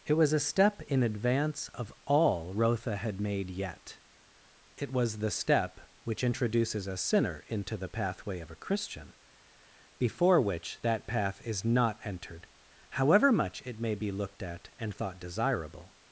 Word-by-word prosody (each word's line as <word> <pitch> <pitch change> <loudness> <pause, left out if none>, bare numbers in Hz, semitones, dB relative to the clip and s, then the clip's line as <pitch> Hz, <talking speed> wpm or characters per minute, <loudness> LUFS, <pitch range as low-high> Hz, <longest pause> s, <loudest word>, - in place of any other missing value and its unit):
It 150 - +3
was 155 -1 +5
a 155 - +4
step 190 +9 +4
in 135 -3 +2
advance 125 +7 0
of 120 -4 -8
all 95 - +3
Rotha 115 -1 +1
had 105 -1 -4
made 100 -2 -2
yet. 95 -1 -7 0.8
It - - -5
was 120 -4 0
the 110 0 -1
step, 85 - +2 0.2
which 115 +1 -3
introduces 115 -4 +1
a 95 -1 -5
sinner 85 - +1
into 110 0 -4
the 95 -1 -6
pathway 95 0 -4
of 80 -1 -12
a 80 - -13
Christian; 200 - -4 0.8
before 175 +9 +5
which 90 -8 -2
that 115 -2 0
path 100 -1 -1
is 110 -3 -3
not 115 -2 +3
entered, 90 -4 -9 0.4
however 200 - +6
much 100 - +1
it 125 -3 -8
may 115 -1 -1
be 105 0 -3
looked 100 0 -6
at 85 -3 -8
and 110 -4 -5
thought 95 -1 -6
desirable. 90 0 -3
110 Hz, 160 wpm, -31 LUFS, 95-125 Hz, 0.8 s, however